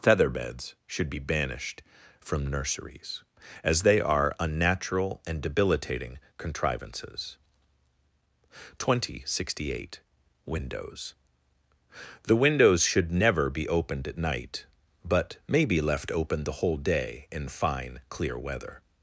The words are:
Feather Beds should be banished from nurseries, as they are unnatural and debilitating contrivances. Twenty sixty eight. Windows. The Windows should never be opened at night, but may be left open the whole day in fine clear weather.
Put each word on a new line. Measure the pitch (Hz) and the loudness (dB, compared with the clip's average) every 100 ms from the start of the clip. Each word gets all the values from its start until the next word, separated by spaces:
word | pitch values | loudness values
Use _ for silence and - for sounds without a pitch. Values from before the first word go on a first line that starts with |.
Feather | - 101 73 | 6 6 4
Beds | 64 60 64 - - - | 2 -6 -10 -14 -18 -10
should | - 78 | -4 -4
be | 73 | -4
banished | 69 78 67 58 - - _ - - _ | -2 -2 0 -4 -10 -12 _ -20 -20 _
from | - 78 69 | -4 -2 0
nurseries, | 69 67 - - 60 - - _ _ - - | -2 -2 -6 -8 -16 -14 -14 _ _ -20 -4
as | - 82 | 0 4
they | 101 104 | 6 6
are | 73 73 73 - | 4 4 2 0
unnatural | 85 78 85 92 - 92 95 - - | -2 2 2 2 -2 -2 -2 -4 -6
and | 80 | -4
debilitating | 71 78 98 76 - 64 62 64 _ - | -2 2 4 2 0 -6 -6 -12 _ -10
contrivances. | 80 73 71 62 - - - - - - _ _ _ _ _ _ _ _ _ _ _ - - - | -8 -2 -2 -2 -8 -12 -12 -12 -12 -16 _ _ _ _ _ _ _ _ _ _ _ -20 -20 -4
Twenty | - 123 - - - | 0 0 0 -8 -6
sixty | - - - | -6 -4 -4
eight. | 73 60 58 - _ _ _ _ - | -4 -4 -8 -18 _ _ _ _ -6
Windows. | 80 65 50 50 - - _ _ _ _ _ _ _ _ - - - | -6 -4 -8 -10 -12 -14 _ _ _ _ _ _ _ _ -20 -18 -14
The | - | 4
Windows | 113 143 147 113 87 | 6 6 8 8 8
should | - 98 82 | 4 2 2
never | 87 113 82 67 | 4 4 4 0
be | 71 76 | -2 0
opened | 85 80 71 69 | 0 0 -6 -6
at | 80 | -4
night, | 82 64 58 - - _ _ _ | -2 -2 -6 -14 -16 _ _ _
but | 87 90 - - - | 0 0 0 -10 0
may | 151 | 2
be | 143 85 | 4 2
left | 76 69 - | 2 -2 -2
open | 82 78 78 | -2 0 -2
the | 73 69 | -4 -2
whole | 92 78 | 0 0
day | 71 78 60 58 - | 0 0 -2 -10 -10
in | 78 69 | -8 -8
fine | - 80 69 64 64 _ | -2 -2 -2 -8 -14 _
clear | - 78 62 | -6 -4 -4
weather. | 67 64 - - _ _ | -6 -8 -10 -16 _ _